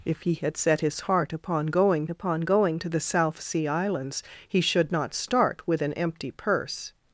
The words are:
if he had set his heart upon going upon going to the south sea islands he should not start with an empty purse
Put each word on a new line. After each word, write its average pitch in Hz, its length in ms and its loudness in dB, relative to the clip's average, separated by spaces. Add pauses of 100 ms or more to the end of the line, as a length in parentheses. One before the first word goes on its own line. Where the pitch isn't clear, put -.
if - 200 -4
he 175 100 2
had 151 240 -4
set 156 240 2
his - 220 -2
heart 180 320 0
upon 156 420 -2
going 180 340 4
upon 165 400 -2
going 185 300 4
to 170 120 -6
the 165 100 0
south 160 400 0
sea 160 260 -4
islands 147 560 -2 (260)
he 190 120 2
should 170 320 2
not 151 220 -2
start - 520 0
with 160 160 0
an 147 120 -2
empty 165 360 -4
purse - 640 -4 (220)